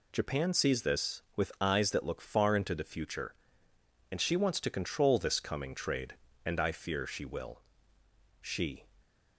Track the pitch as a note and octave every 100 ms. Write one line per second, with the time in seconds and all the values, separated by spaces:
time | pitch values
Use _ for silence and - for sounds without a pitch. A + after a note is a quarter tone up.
0 | _ - - C3+ F3+ F3 C#3 B2 D2 C#2+
1 | - - _ - - - G2 G2 G2+ G2
2 | - - - A2 G#2 G#2 F#2+ E2 D#2 D#2+
3 | D#2 - C2 - _ _ _ _ _ _
4 | _ G2 - F3 G3 - - - F2+ -
5 | C#3 B2+ D#2+ - - D2+ C2+ C2+ - C2+
6 | C2+ - - - - E2 E2 - - D2
7 | C2 - C#2 C#2 A#1+ A1+ _ _ _ _
8 | _ _ _ _ - - D#2+ C2 - _
9 | _ _ _